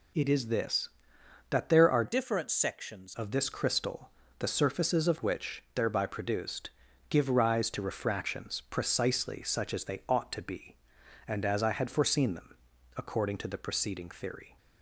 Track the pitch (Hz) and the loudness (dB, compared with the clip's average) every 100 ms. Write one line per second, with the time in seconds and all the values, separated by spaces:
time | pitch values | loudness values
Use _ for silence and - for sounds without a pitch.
0 | _ 156 139 143 113 110 - - - _ | _ 0 2 2 2 0 2 -2 -2 _
1 | _ - - - - 135 - 160 165 123 | _ -20 -20 -20 -2 -2 6 8 8 6
2 | 113 254 - 196 131 - 127 - - 101 | 2 0 0 -2 -2 -2 -2 -2 -12 -12
3 | 92 - 104 131 139 - 131 - - - | -12 -8 -2 -2 -2 0 0 0 -4 -6
4 | - - - _ - - 143 - 165 165 | -14 -20 -20 _ -4 2 2 2 0 2
5 | 160 156 104 90 - - _ - 113 104 | 2 2 0 0 -4 -12 _ 0 2 2
6 | 98 - 95 101 - - - _ - _ | 0 -4 -2 -2 -2 -10 -12 _ -20 _
7 | - 147 135 127 117 113 113 - 95 - | 0 2 4 4 4 2 0 -2 -4 -2
8 | 117 98 - - 107 - - - 117 - | -2 -2 -4 -8 -10 -12 -6 -4 -2 0
9 | 123 123 - 104 - - 107 98 - 98 | 0 0 -4 -8 -4 -4 -2 -4 -4 -8
10 | - 127 - - 90 92 - - _ - | 0 -2 0 -10 -8 -10 -10 -20 _ -20
11 | - - - 104 101 101 110 101 127 - | -20 -18 -6 -2 0 2 0 0 0 2
12 | 135 - 123 85 - - - _ - - | 2 2 0 -2 -10 -20 -20 _ -12 -10
13 | - 113 101 101 98 95 - - 107 90 | -4 -2 -2 -2 -6 -6 -4 -4 -4 -6
14 | 87 - 95 - - - _ _ | -10 -10 -10 -10 -18 -20 _ _